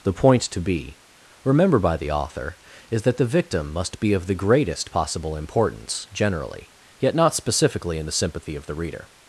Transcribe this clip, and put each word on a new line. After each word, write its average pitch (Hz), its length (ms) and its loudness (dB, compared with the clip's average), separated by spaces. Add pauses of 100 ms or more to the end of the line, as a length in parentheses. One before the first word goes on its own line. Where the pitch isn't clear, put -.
The 98 100 2
point 131 300 6
to - 180 -6
be 80 360 -4 (460)
remember 147 360 4
by 85 180 2
the 73 140 -4
author 73 460 -6 (320)
is 113 140 -2
that 127 140 2
the 135 80 4
victim 113 460 -2
must 87 280 -4
be 104 140 2
of 87 140 0
the 98 80 0
greatest 98 560 0
possible 78 460 -4
importance 78 760 -4
generally, 73 600 -4 (280)
yet 131 140 2
not 165 200 4
specifically 101 640 0
in 78 80 -4
the 78 60 -6
sympathy 82 440 -4
of 73 100 -10
the 78 80 -8
reader. 82 360 -8 (180)